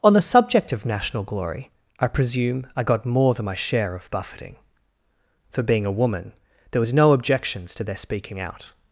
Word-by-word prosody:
On 210 -1 +9
the 210 - +7
subject 245 - +5
of 110 -5 -6
national 105 -1 -3
glory, 95 +4 -7 0.3
I 125 - +2
presume 125 0 -1
I 125 - -1
got 120 +1 0
more 130 +1 +3
than 115 -3 -6
my 95 - -5
share 100 0 -1
of 90 0 -13
buffeting; - - -9 1.0
for - - -2
being 115 -3 +1
a 100 - -1
woman, 105 -4 -2 0.4
there 120 - +1
was 115 +2 0
no 150 0 +7
objections 125 -9 0
to 115 - -5
their 100 -2 -7
speaking 100 -1 -5
out. 90 -3 -11
120 Hz, 190 wpm, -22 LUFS, 100-130 Hz, 1.0 s, On